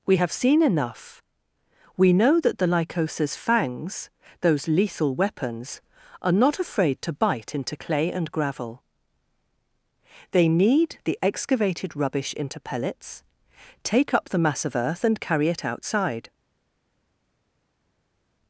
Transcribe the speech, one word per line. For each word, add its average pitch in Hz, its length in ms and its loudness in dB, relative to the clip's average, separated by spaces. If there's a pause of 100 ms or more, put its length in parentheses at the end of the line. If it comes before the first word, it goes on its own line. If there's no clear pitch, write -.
We 190 120 4
have 175 160 0
seen 294 320 4
enough: 156 580 -2 (760)
we 180 160 6
know 247 260 4
that 240 180 0
the 185 100 0
Lycosa's 165 680 -2
fangs, 165 760 -4 (300)
those 160 300 2
lethal 156 440 0
weapons, 131 680 -6 (400)
are 180 100 0
not 240 260 4
afraid 170 440 -2
to 160 120 -6
bite 143 400 -2
into 143 220 -6
clay 156 340 -2
and 170 220 -4
gravel. 131 500 -6 (1500)
They 170 160 4
knead 220 560 4
the - 180 -4
excavated 202 760 -2
rubbish 139 360 -2
into - 280 -8
pellets, - 600 -8 (600)
take - 300 2
up - 160 -2
the 185 100 0
mass 156 240 0
of 147 100 -4
earth 131 300 -2
and 226 160 2
carry 156 300 0
it 170 160 -6
outside. 135 640 -4 (2250)